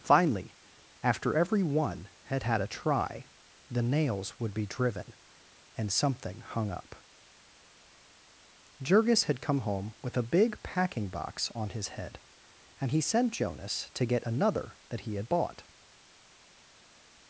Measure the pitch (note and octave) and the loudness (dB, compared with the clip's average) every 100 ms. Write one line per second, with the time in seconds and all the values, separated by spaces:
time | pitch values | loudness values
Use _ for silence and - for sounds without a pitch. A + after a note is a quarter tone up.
0 | - D3+ F3 G#2 - - - - - - | 6 6 6 0 -4 -16 -20 -20 -20 -2
1 | B2 - C3 D#3 F3 G#3 F3 C#3+ C3+ - | 0 2 2 2 2 2 2 2 0 -4
2 | G2 - - C3+ A2+ A2 G2+ - D#3 C3+ | -12 -20 -4 -2 0 0 0 -2 0 2
3 | - A#2 - - - - - A#2+ A#2+ D3 | 0 -6 -14 -20 -20 -20 -4 0 2 2
4 | D3+ G2+ - - A2+ G2+ G#2 - B2 G2+ | 0 -2 -6 -6 -4 -2 -4 0 -2 -2
5 | - - - - - - - - G#2 - | -12 -18 -20 -20 -20 -20 -14 -6 -2 0
6 | C#3+ B2+ F#2 G2 - A#2 G#2+ F2 - - | 0 0 -8 -10 -8 -4 -4 -4 -10 -20
7 | - - - - - - - - - - | -20 -20 -20 -20 -20 -20 -20 -20 -20 -20
8 | - - - - - - - - C3+ G3 | -20 -20 -20 -20 -20 -20 -20 -12 4 6
9 | A3+ A#3 - B2+ - C#3 G#2+ G2 G#2 - | 6 4 2 0 2 0 2 -2 -2 -6
10 | B2+ B2+ A#2 E3+ A3+ G#3+ - F3+ F#3 - | -4 -2 2 4 4 2 -6 -2 0 -2
11 | G2+ F2 - - - A#2 G#2+ A2+ G2+ - | -4 -4 -6 -6 -6 -4 -4 -4 -8 -8
12 | F2 - - - - - - - C3 D3+ | -10 -12 -20 -20 -20 -20 -20 -6 0 0
13 | - A3+ B3 - G2+ C#2+ G2 - - - | 2 2 2 0 -2 -2 -8 -8 -8 -2
14 | A#2+ A#2+ A#2 A#2 G#3 C#3 A2+ - - B2 | 2 2 0 2 2 0 -6 -16 -10 -8
15 | - G#2 A2 E3+ A#2+ - - - - - | -4 -6 0 0 0 -6 -20 -20 -20 -20
16 | - - - - - - - - - - | -20 -20 -20 -20 -20 -20 -20 -20 -20 -20
17 | - - | -20 -20